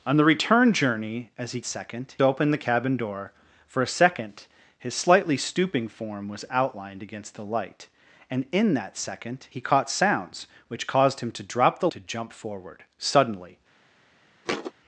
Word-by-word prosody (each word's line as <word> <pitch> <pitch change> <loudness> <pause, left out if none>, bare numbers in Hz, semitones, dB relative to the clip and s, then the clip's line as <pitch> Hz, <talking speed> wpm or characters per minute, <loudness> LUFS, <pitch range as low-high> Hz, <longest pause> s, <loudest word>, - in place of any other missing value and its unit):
On 130 +4 +2
the 150 - +6
return 220 +9 +6
journey, 115 - -1
as 120 -1 -7
he 125 -1 -6
second 125 +3 -8
open 135 +3 +3
the 150 - +2
cabin 120 +2 0
door, 100 -4 -7 0.4
for 130 - -2
a 125 - 0
second 120 - +2 0.3
his 125 - -9
slightly 180 0 +4
stooping 135 -7 -1
form 105 -3 -10
was 105 0 -10
outlined 100 -7 -3
against 105 +1 -13
the 110 - -12
light 105 -3 -6 0.4
and 130 +1 -2
in 200 +4 +3
that 105 -8 -4
second 125 +3 -8
he - - -11
caught 135 0 +2
sounds - - 0 0.2
which - - -7
caused 135 +1 +3
him 115 -2 -6
to 110 - -10
drop 95 - +2
the - - +3
to - - -13
jump 115 +5 -9
forward, 100 -4 -13
suddenly. 110 -11 +1
120 Hz, 160 wpm, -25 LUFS, 110-135 Hz, 0.4 s, the